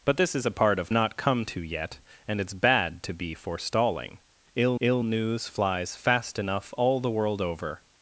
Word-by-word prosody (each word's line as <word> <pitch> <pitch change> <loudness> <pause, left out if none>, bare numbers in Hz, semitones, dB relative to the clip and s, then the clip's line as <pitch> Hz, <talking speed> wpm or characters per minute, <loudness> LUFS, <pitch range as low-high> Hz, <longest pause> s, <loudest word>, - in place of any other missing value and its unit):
But 140 0 +3
this 185 -2 +3
is 135 -3 -2
a 120 - +2
part 105 -3 +3
of 90 +5 -3
not 110 -1 +2
come 130 -5 +1
to 105 - -6
yet, 85 -1 -6 0.3
and 105 -1 -2
it's 100 0 -4
bad 90 -4 +4
to 95 - -6
be 85 -1 -6
forestalling: - - -2 0.4
ill 125 +1 +3
ill 125 0 +3
news 110 0 -1
flies 95 -3 -1
fast 125 -2 +1
enough 100 -1 -3
all 130 +2 +3
the 125 -1 -1
world 105 -2 0
over. 85 -3 -5
110 Hz, 195 wpm, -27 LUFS, 95-125 Hz, 0.4 s, bad